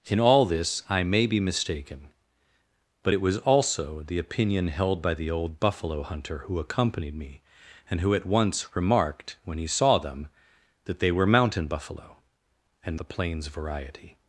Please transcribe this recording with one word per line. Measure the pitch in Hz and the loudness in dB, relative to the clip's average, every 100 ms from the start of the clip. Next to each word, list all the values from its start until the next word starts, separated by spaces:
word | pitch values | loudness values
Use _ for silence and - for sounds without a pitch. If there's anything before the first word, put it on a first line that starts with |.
In | - 107 | 0 4
all | 117 139 | 8 6
this | 110 82 85 - - | 6 0 -2 -6 -2
I | 95 | 0
may | 90 104 113 | 2 2 2
be | 107 | 0
mistaken, | 95 87 - 76 71 69 73 _ _ _ _ _ _ _ _ _ | 0 -2 -4 -6 -8 -16 -18 _ _ _ _ _ _ _ _ _
but | - | 0
it | 101 | 2
was | 95 104 | 2 0
also | 135 139 131 - 73 78 | 4 4 2 -4 -6 -8
the | 78 87 | -6 -6
opinion | 85 - 107 98 87 | -4 -2 0 2 0
held | 78 95 92 | 0 0 0
by | 85 | -2
the | 82 80 | -2 -2
old | 82 82 78 | -2 -4 0
buffalo | 104 - 85 76 | 0 0 -6 -6
hunter | 71 76 - 78 | -6 -8 -8 -10
who | - 87 | -6 -6
accompanied | 76 - 120 98 78 | -4 0 0 -2 -8
me, | 76 71 69 _ _ - - - | -8 -12 -16 _ _ -20 -20 -6
and | 87 | 0
who | 95 | 2
at | 101 92 | 0 2
once | 107 104 - - | 2 2 -2 -6
remarked | 92 90 117 76 - - - | -2 2 2 2 -4 -18 -16
when | 90 80 | -8 -6
he | 80 | -4
saw | - 139 104 | 0 4 4
them | 71 69 73 _ _ _ _ _ | 0 -10 -12 _ _ _ _ _
that | - 90 | -10 0
they | 90 | 2
were | 87 95 | 4 4
'mountain | 120 120 98 76 | 4 4 0 -4
buffalo,' | 76 - - - - _ _ _ _ _ _ | -6 -6 -14 -14 -20 _ _ _ _ _ _
and | - 80 | -8 -8
the | |
plains | - - 87 80 76 | -8 -4 -4 -4 -8
variety. | 80 76 73 69 - 78 _ | -8 -8 -8 -10 -16 -20 _